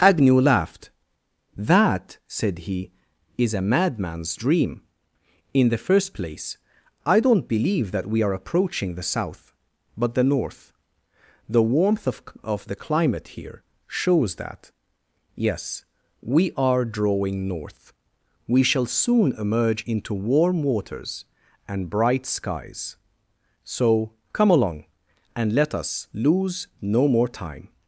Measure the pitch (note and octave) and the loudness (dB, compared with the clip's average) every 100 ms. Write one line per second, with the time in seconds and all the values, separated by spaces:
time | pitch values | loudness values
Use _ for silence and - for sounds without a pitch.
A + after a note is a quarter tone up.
0 | G3 E3+ C3+ C3 C3+ B2+ - - - _ | 6 6 6 6 4 2 0 -10 -20 _
1 | _ _ _ _ _ - G#2+ F#3 G#3 F#2+ | _ _ _ _ _ -8 2 4 4 0
2 | - - _ - G#2+ E2+ F2+ F#2 F#2+ _ | -6 -20 _ -4 -4 -4 -6 -6 -6 _
3 | _ _ _ - A#2+ G#2 F#2+ C3+ F#3 A2+ | _ _ _ -4 -2 0 0 2 0 -2
4 | F2+ E2 E2 - A#2+ E3+ G2+ C2+ _ _ | -6 -6 -8 -4 0 0 0 -4 _ _
5 | _ _ _ _ _ C3+ B2 A2 - G3 | _ _ _ _ _ 2 2 0 2 2
6 | - - E2+ D2+ - - _ _ _ _ | 2 -6 -8 -8 -12 -14 _ _ _ _
7 | - G3+ B3+ G#3+ - A2 C3 G3+ G2 G2 | 2 2 4 2 2 0 0 0 -2 -4
8 | G2+ A2 G#2 F#2+ - F3 F#3+ - F#2 F2 | -2 0 0 -2 -2 -2 -2 -4 -6 -6
9 | - B2 F#2 - _ _ _ _ _ - | -6 -4 -6 -10 _ _ _ _ _ -4
10 | A#2+ B2 C3 C#3+ D#2+ - - _ _ _ | -2 0 2 0 -2 -10 -20 _ _ _
11 | _ _ _ _ - A#2 A2+ C#3 G3 G#3+ | _ _ _ _ 0 2 4 2 2 0
12 | - - - - G#2+ G#2 - G2 - D3+ | -2 -6 -16 -14 -6 -6 -6 -10 -2 0
13 | E3 F2 - - D#2+ - _ _ _ - | 2 0 -6 -14 -14 -16 _ _ _ -4
14 | - F3 G#2+ - - - - _ _ _ | 2 2 2 -4 -10 -12 -20 _ _ _
15 | _ _ _ - G#2+ F2 - - _ _ | _ _ _ -2 -2 -2 -8 -12 _ _
16 | _ _ - C#3+ F#3 - C3 B2+ A#2+ G#2 | _ _ 0 2 2 0 0 0 -2 -2
17 | G#2 G2 G2 G2 F#2+ F2 D#2 - - _ | 0 0 -2 -2 -4 -6 -10 -16 -20 _
18 | _ _ _ _ - B2+ B2+ C3+ B2 - | _ _ _ _ 0 2 2 0 0 -2
19 | - A#3+ E3 - G#2 A#2 A2+ A2 - A2 | 2 2 2 0 -2 0 0 -2 -4 -6
20 | - G2+ G#2 C#3+ F3+ F3+ C#3+ A2+ - B1+ | -4 -6 0 2 2 0 -2 -2 -4 -12
21 | - - - _ _ _ - G2 F2 G#2 | -12 -14 -18 _ _ _ -8 -6 -4 0
22 | A#2 C3 - - A2+ D#2 A1 - - - | 2 0 -4 -6 -6 -8 -8 -14 -14 -16
23 | _ _ _ _ _ _ - - A#2+ A2+ | _ _ _ _ _ _ -12 0 2 2
24 | A2 _ _ - G#3+ E3 G2 D2+ - _ | 0 _ _ 0 4 4 2 -2 -14 _
25 | _ _ _ - A2 A#2 D3+ E2+ D#2 - | _ _ _ -4 0 0 0 -2 -6 -8
26 | - - C3 F#3 F#3+ F3+ - _ G2+ A2+ | -10 -2 2 2 0 -6 -12 _ -2 2
27 | C#3+ A#2 A#2+ - E2+ C#2+ F#2 _ | 2 2 0 -4 -12 -12 -18 _